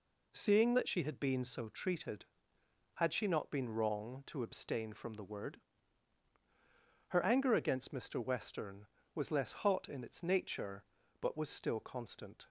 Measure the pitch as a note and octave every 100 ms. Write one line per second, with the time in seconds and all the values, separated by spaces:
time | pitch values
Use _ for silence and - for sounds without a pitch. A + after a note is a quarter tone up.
0 | _ _ _ - - G3+ A#3+ B3 - F#3
1 | C#3 C3+ C#3 C3 B2 - A2 - F#3+ F3+
2 | - G#2+ - _ _ _ _ _ _ -
3 | E3 - G#3 D#3+ - C#3+ B2 A2 A2 G#2
4 | A2 C3 - - A2+ - - A#2+ A2 G#2
5 | A#2+ G#2+ F#2+ G#2 A#2 E3+ _ _ _ _
6 | _ _ _ _ _ _ _ _ _ _
7 | _ F3+ F3+ B3+ C4 F#3 C#3 C3 - C3+
8 | - C#3 A2+ B2 - - G#2 G2 G#2+ _
9 | _ - C#3 D3 B2 - G#3 F#3+ - C3+
10 | A#2+ - E3+ F#3+ - - G2+ G2 _ _
11 | _ _ - - D3+ - D3+ A2+ - B2+
12 | A2+ - G2 G#2+ -